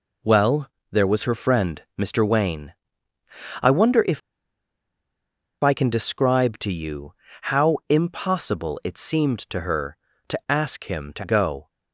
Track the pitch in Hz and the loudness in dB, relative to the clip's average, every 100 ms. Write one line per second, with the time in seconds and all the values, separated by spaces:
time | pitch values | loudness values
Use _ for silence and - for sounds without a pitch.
0 | _ _ 110 107 107 147 139 _ _ 104 | _ _ 2 4 4 0 -4 _ _ 0
1 | 98 107 - 117 - 123 90 76 _ - | 2 2 0 -2 2 2 0 -4 _ -6
2 | 98 - 104 110 95 78 73 _ _ _ | -2 0 2 2 0 -4 -12 _ _ _
3 | _ _ _ - - - 127 143 233 240 | _ _ _ -20 -16 -2 0 2 4 2
4 | - 151 _ _ _ _ _ _ _ _ | 0 -4 _ _ _ _ _ _ _ _
5 | _ _ _ _ _ _ 143 139 127 113 | _ _ _ _ _ _ 0 2 0 2
6 | - - 131 131 127 107 104 87 78 73 | -2 0 2 4 2 -2 -6 -4 -6 -8
7 | 71 _ _ - - 139 156 160 _ 151 | -12 _ _ -12 -4 2 2 0 _ 2
8 | 175 - 185 185 - 87 80 73 92 - | 2 -4 -4 -2 -2 -4 -4 -6 -6 -4
9 | - 160 147 113 - 95 82 78 71 - | -2 0 0 -2 -6 -6 -2 -2 -4 -12
10 | _ _ _ - - 147 151 - - 85 | _ _ _ -8 -2 -2 0 -4 -4 -6
11 | 73 - 92 110 90 71 _ _ _ | -6 -12 0 2 2 -4 _ _ _